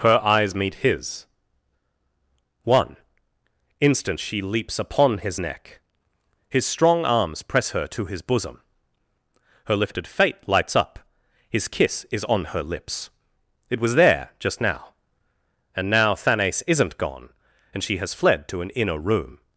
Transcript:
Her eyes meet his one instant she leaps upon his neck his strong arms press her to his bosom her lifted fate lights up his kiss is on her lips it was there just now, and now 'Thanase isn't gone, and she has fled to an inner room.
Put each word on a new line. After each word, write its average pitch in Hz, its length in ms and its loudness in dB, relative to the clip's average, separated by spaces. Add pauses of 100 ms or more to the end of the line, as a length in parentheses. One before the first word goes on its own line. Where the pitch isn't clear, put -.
Her 113 220 6
eyes 107 320 2
meet 98 200 -2
his - 520 -4 (1400)
one 120 340 2 (800)
instant 135 400 2
she - 220 -6
leaps 101 360 -4
upon 117 420 2
his 95 200 -6
neck - 420 -8 (680)
his 123 160 0
strong 170 400 2
arms 104 360 0
press - 300 -2
her 80 160 -4
to 107 180 -6
his 87 160 -10
bosom 85 400 -4 (1040)
her 107 100 2
lifted 101 320 -2
fate - 400 0
lights 92 260 2
up - 260 0 (500)
his - 180 -2
kiss - 420 -2
is 104 140 -4
on 101 220 0
her 80 180 -4
lips - 460 -8 (600)
it 123 100 -2
was 117 160 0
there 101 340 4 (100)
just - 200 -4
now, 95 340 -4 (840)
and 95 140 -4
now 110 240 4
'Thanase 101 520 0
isn't 143 320 0
gone, 65 320 -8 (440)
and 101 100 -4
she 98 140 -4
has 92 160 -6
fled 90 340 0
to 87 140 -6
an 92 80 -6
inner 98 280 -2
room. 80 420 -2 (180)